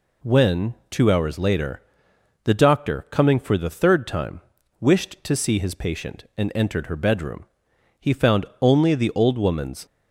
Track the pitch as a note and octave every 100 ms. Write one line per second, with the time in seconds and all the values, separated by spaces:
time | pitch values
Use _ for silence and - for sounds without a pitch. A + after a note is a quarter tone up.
0 | _ _ A#2 C3 A#2 F2 G#2+ - _ -
1 | A2+ F#2 D#2 D2+ F#2+ F#2 C#2+ A#1+ _ _
2 | _ _ _ _ - G#2+ D3 D3 - C#2+
3 | - - C#3+ C3+ - G2 E2 - E3+ F3+
4 | A#2 F2 A#1+ E2+ _ _ _ _ A#2 F#3
5 | - - - C#3+ - G#2 F#2 - F2 E2
6 | - - - - G#2 A2 A2 E2+ D2+ D#2
7 | G2+ G#2+ D2 G1+ - _ _ _ _ _
8 | C#3+ C3 B2+ G#2 - _ B2+ C#3+ D#3+ D3
9 | A#2 - A#2 B2 G2+ D#2+ C2+ - - _
10 | _